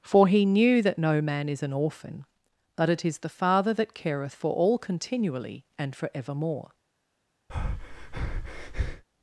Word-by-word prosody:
For 200 Hz, 0 st, +7 dB
he 200 Hz, +1 st, +5 dB
knew 235 Hz, +5 st, +6 dB
that 195 Hz, -6 st, +1 dB
no 155 Hz, -2 st, +2 dB
man 145 Hz, -1 st, -2 dB
is 145 Hz, -2 st, -4 dB
an 145 Hz, -2 st, -4 dB
orphan, 145 Hz, 0 st, -4 dB, 0.5 s
but 165 Hz, 0 st, +2 dB
it 170 Hz, 0 st, +1 dB
is 165 Hz, -2 st, -2 dB
the 165 Hz, -, -7 dB
Father 190 Hz, +6 st, +3 dB
that 220 Hz, 0 st, -1 dB
careth 140 Hz, -5 st, -4 dB
for 160 Hz, -, -3 dB
all 210 Hz, +8 st, +3 dB
continually 180 Hz, -, -4 dB
and 140 Hz, -3 st, -5 dB
for -, -, -6 dB
evermore. 145 Hz, +2 st, -5 dB
165 Hz, 145 wpm, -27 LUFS, 145-200 Hz, 0.5 s, For